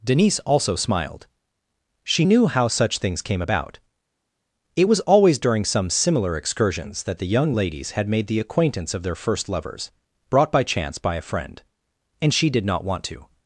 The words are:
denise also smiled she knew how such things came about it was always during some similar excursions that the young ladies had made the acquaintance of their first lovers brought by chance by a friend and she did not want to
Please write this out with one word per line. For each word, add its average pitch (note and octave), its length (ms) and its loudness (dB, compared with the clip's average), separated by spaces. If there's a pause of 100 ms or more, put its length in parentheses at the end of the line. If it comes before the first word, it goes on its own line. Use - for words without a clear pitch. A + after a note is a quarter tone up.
denise D3+ 360 2
also - 360 0
smiled E2+ 520 -4 (760)
she - 220 0
knew A3 220 6
how B2+ 200 2
such - 300 0
things F2+ 240 -4
came F#2+ 200 -2
about F2 400 -4 (960)
it F#3 120 4
was G#3+ 140 4
always F#3 380 6
during A2+ 260 2
some F#2+ 240 0
similar G#2 460 0
excursions E2 680 -2
that F#2+ 160 -6
the F#2 80 -4
young B2+ 280 2
ladies E2 380 -2
had G#2 160 -2
made A2 200 0
the A2 120 0
acquaintance G#2+ 540 -2
of F#2 80 -6
their F2 140 -4
first - 320 -4
lovers D#2+ 420 -8 (400)
brought C#3+ 220 4
by C3+ 120 2
chance D2 340 -4
by F2 180 -2
a E2 60 -4
friend - 400 -8 (580)
and D3+ 140 2
she D#3+ 160 0
did B2 140 0
not F#2 200 -2
want F#2 200 -4
to - 220 -14 (200)